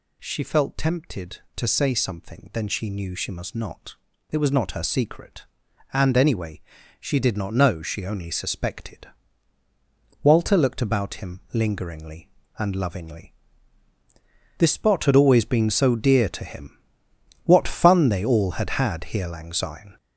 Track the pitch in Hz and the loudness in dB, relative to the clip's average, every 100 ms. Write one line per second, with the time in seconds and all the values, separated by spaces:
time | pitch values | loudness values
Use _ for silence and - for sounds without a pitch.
0 | _ _ - - 139 156 139 - 160 175 | _ _ -10 -6 0 0 0 0 0 -2
1 | - 107 90 - _ - 120 - 139 123 | -6 -10 -10 -14 _ -6 -4 0 0 0
2 | - 85 - - - 113 107 - 107 101 | -4 -8 -14 -18 -10 -6 -4 -4 -4 -4
3 | 95 90 - 87 87 113 104 - - - | -6 -6 -8 -8 -8 -6 -6 -8 -16 -20
4 | _ _ _ 156 147 135 104 - - - | _ _ _ -2 0 0 -2 -6 -4 -4
5 | 117 - - - - _ _ _ _ 135 | -4 -8 -16 -20 -20 _ _ _ _ 0
6 | 135 123 147 101 82 78 - - - _ | 2 4 2 2 -6 -12 -20 -20 -20 _
7 | - 139 123 104 98 113 139 82 82 - | -4 0 0 0 -2 4 4 2 -6 -8
8 | 90 101 85 - - - 113 - - - | -6 -6 -6 -8 -8 -4 -6 -6 -16 -18
9 | - _ _ _ _ _ _ _ _ _ | -20 _ _ _ _ _ _ _ _ _
10 | _ _ 143 160 - 190 135 - 110 107 | _ _ 4 4 4 2 2 0 -2 -2
11 | 101 - 92 90 _ 117 110 101 87 80 | -4 -8 -10 -10 _ -2 0 -2 -6 -8
12 | 80 78 - _ _ - 104 95 92 90 | -12 -14 -18 _ _ -6 -4 -2 -4 -6
13 | 82 80 - _ _ _ _ _ _ _ | -12 -14 -16 _ _ _ _ _ _ _
14 | _ _ _ _ _ _ 160 - 214 196 | _ _ _ _ _ _ 0 2 0 2
15 | - 135 143 123 107 117 110 - 131 120 | 4 6 8 6 4 0 0 2 2 2
16 | 135 135 101 - 95 - 71 _ _ _ | 4 4 2 -4 -12 -12 -16 _ _ _
17 | _ _ _ _ - 175 - - 170 185 | _ _ _ _ 4 4 4 4 6 6
18 | 139 95 107 117 95 - 104 - 123 82 | 4 2 2 2 2 -2 -4 -2 -2 -2
19 | - 107 90 82 82 80 78 82 - - | -6 -6 -6 -8 -8 -6 -6 -10 -18 -20
20 | _ | _